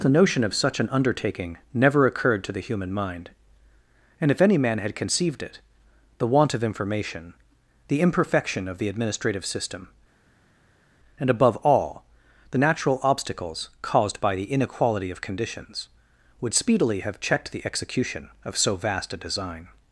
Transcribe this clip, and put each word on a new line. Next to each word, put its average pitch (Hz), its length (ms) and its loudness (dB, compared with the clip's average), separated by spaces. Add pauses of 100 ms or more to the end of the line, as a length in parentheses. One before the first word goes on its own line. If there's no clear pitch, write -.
The 143 80 4
notion 147 340 4
of 101 120 -2
such - 240 -2
an 113 100 0
undertaking 104 680 -2 (160)
never 139 320 6
occurred 113 380 2
to - 60 -6
the 98 140 -6
human 98 260 -4
mind; 92 380 -6 (920)
and 151 120 2
if 131 100 2
any 196 160 6
man 117 220 0
had 101 160 -6
conceived 127 480 -2
it, - 160 -12 (580)
the 123 80 0
want 135 300 4
of 113 80 -2
information, 101 720 -4 (520)
the 143 140 0
imperfection 160 680 2
of 90 120 -8
the 104 100 0
administrative 104 560 -4
system, - 440 -8 (1300)
and 127 100 0
above 117 360 6
all, 104 400 2 (460)
the - 80 0
natural 143 460 2
obstacles 92 680 -2 (100)
caused 107 400 0
by 101 140 2
the 101 180 -4
inequality 113 560 0
of 87 140 -10
conditions, - 640 -8 (540)
would 120 100 -4
speedily 135 480 2
have 104 200 -8
checked - 320 -2
the - 120 -10
execution - 640 -4 (160)
of - 140 -6
so 104 180 2
vast 98 380 -4
a 85 40 -14
design. 87 500 -8 (220)